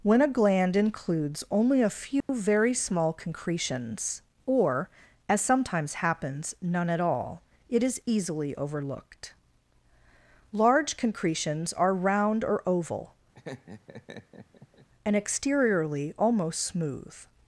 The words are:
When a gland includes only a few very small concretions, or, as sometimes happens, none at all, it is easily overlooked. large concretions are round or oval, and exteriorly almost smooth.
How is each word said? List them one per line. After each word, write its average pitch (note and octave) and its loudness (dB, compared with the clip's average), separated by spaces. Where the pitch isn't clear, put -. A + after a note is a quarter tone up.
When A3+ 6
a D4+ 4
gland F#3+ 2
includes E3+ 0
only B3 4
a G#3 4
few - -4
very G#3+ 2
small E3 0
concretions, - -6
or, F3+ 2
as G#3 2
sometimes G#3+ 0
happens, D#3 -4
none F3 -2
at E3+ 0
all, E3+ -2
it A#3 2
is B3+ -2
easily E3 -2
overlooked. C#3+ -8
large B3 4
concretions E3 -2
are F#3 2
round G#3 0
or - 0
oval, E3+ -2
and G#3 2
exteriorly G3 0
almost G3+ 0
smooth. D#3 -6